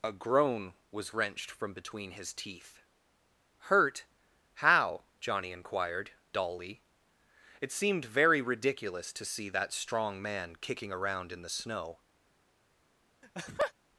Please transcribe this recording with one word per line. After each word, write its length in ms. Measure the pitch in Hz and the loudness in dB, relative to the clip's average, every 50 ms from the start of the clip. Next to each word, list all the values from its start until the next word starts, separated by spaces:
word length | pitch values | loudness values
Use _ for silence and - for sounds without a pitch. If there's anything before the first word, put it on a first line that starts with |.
| - | -4
A 80 | 110 | -4
groan 600 | 101 92 - 117 127 139 147 139 120 110 98 92 87 _ _ _ | -6 -4 -2 4 6 6 6 4 2 -2 -4 -8 -12 _ _ _
was 240 | - 104 95 - - | -8 -8 -6 -4 0
wrenched 380 | 113 107 101 98 - - - | 0 0 0 -2 -8 -10 -10
from 220 | - - 113 101 92 | -8 -8 -8 -6 -6
between 380 | 95 - - - 107 101 92 | -10 -12 -10 -10 -8 -10 -10
his 220 | 85 98 92 - - | -10 -10 -12 -10 -10
teeth. 480 | - - 104 92 85 - - - - _ _ _ _ _ _ _ _ _ _ _ _ _ _ _ _ - - | -10 -10 -10 -12 -12 -16 -20 -20 -20 _ _ _ _ _ _ _ _ _ _ _ _ _ _ _ _ 2 6
"Hurt? 380 | 196 202 165 139 - - - _ _ _ _ _ _ _ _ _ _ | 8 8 8 6 2 -6 -16 _ _ _ _ _ _ _ _ _ _
How?" 480 | - 143 156 175 165 123 90 85 - - _ _ _ | 6 8 8 8 8 6 2 -2 -6 -12 _ _ _
Johnny 320 | - 120 107 98 92 90 | -2 -2 0 0 -2 -4
inquired, 640 | 90 90 87 - - 95 90 85 85 92 101 - - _ _ _ | -10 -10 -8 -4 -2 0 0 0 -2 -6 -6 -8 -14 _ _ _
dully. 520 | - 104 92 87 90 87 90 92 104 - _ _ _ _ _ _ _ _ _ _ _ - - - - - | -2 0 0 0 -4 -6 -8 -10 -12 -16 _ _ _ _ _ _ _ _ _ _ _ -20 -20 -20 -8 -8
It 140 | - 135 - | -6 -6 -2
seemed 320 | - 202 208 196 170 127 | 0 2 2 2 2 -2
very 340 | 113 110 135 151 165 165 143 | 2 4 6 6 8 6 4
ridiculous 720 | 123 120 123 110 113 135 135 - 113 101 90 90 85 - | 4 0 -2 2 2 0 0 2 -4 -4 -4 -4 -8 -8
to 140 | - - 110 | -10 -8 -8
see 240 | - - - 104 98 | -6 -6 -6 -6 -4
that 240 | 92 95 98 98 - | -2 -2 -2 -2 -4
strong 480 | - - - 120 113 110 104 98 95 | -6 -4 -2 0 0 0 0 -2 -4
man 340 | 98 104 104 98 87 85 85 | -6 -4 -4 -4 -6 -8 -10
kicking 380 | - - - 123 - 117 101 95 | -12 -6 -6 -6 -6 -6 -8 -4
around 400 | 92 95 98 95 92 90 85 90 | -2 -2 -2 -2 -4 -6 -8 -10
in 80 | 87 | -12
the 80 | 85 85 | -8 -8
snow. 500 | - - - 117 110 98 82 82 85 _ _ _ _ _ _ _ _ _ _ _ _ _ _ _ _ _ _ _ _ _ _ _ _ _ - 226 _ 175 - - - - 605 494 _ _ _ _ _ | -8 -8 -6 -6 -6 -6 -6 -8 -10 _ _ _ _ _ _ _ _ _ _ _ _ _ _ _ _ _ _ _ _ _ _ _ _ _ -20 -14 _ -12 -10 -10 -2 0 -2 -2 _ _ _ _ _